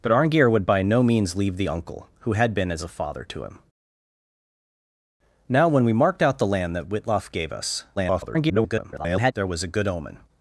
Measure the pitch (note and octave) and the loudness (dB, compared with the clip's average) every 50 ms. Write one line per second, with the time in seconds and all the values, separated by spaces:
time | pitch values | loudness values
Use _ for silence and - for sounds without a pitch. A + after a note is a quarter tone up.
0 | - A2+ A2 B2+ D#3 D#3+ D3+ D#3+ C3+ A#2+ A2+ G#2+ F#2 - G2+ F#2+ F#2+ G2 A2 B2 | 2 4 4 4 4 4 4 4 6 6 4 2 2 2 2 2 4 2 2 4
1 | B2+ A#2 A#2 A2+ G2+ F2 F2 G2 G2+ G2 F2+ F#2 G2 D#2+ D2+ E2+ E2 - - - | 4 4 4 2 0 0 0 -2 -2 -2 -2 -2 -4 -4 -4 -6 -8 -10 -14 -16
2 | - _ _ _ - A#2+ G#2+ G#2 A#2+ A#2+ G2+ G2 F#2 F2+ E2+ D#2+ F2 E2+ - - | -16 _ _ _ -4 -2 0 2 2 2 2 -2 -2 -2 -4 -6 -8 -10 -8 -8
3 | E2 D2 C#2+ B1+ A#1+ - - D2 A1+ G1+ - - _ _ _ _ _ _ _ _ | -8 -8 -8 -12 -14 -12 -12 -12 -12 -14 -14 -20 _ _ _ _ _ _ _ _
4 | _ _ _ _ _ _ _ _ _ _ _ _ _ _ _ _ _ _ _ _ | _ _ _ _ _ _ _ _ _ _ _ _ _ _ _ _ _ _ _ _
5 | _ _ _ _ _ _ _ _ _ - B2+ C#3 E3 E3+ D3 C3+ A#2+ A#2 A2 A2+ | _ _ _ _ _ _ _ _ _ -2 2 2 4 4 4 4 4 4 4 4
6 | B2+ F3+ F#3 - F3 C#3+ C3 - A#2 G2 G2+ F#2+ F2+ E2+ E2+ F2 D2 D#2 G#2 G#2 | 2 2 2 2 0 0 2 2 0 0 2 0 -2 -2 -4 -6 -6 -6 -8 -6
7 | - A2+ G#2+ G2 - - - F#2 D#2+ D2+ - G#1 - - - - - _ _ G2 | -2 -2 -2 -2 -2 -4 -6 -6 -6 -6 -8 -10 -8 -8 -8 -8 -10 _ _ -2
8 | F#2 F2+ F#2+ F2 - - - D#3+ D3 D#3+ F#3 - A2+ - A2+ A2 - - - - | 0 0 0 -2 -2 -4 -4 -2 -2 0 0 0 0 0 -2 -6 -4 -6 -12 -8
9 | - E2+ F2+ F#2+ A#2+ C3 - A2 G2 F#2 F2 D#2+ F#2+ E2+ - G#2+ G2+ G2+ F2+ E2+ | -4 -2 -2 0 0 0 0 -2 -4 -4 -4 -6 -6 -4 -4 -2 -2 -2 -4 -4
10 | C#2+ A1+ - - - _ _ _ | -8 -12 -14 -18 -20 _ _ _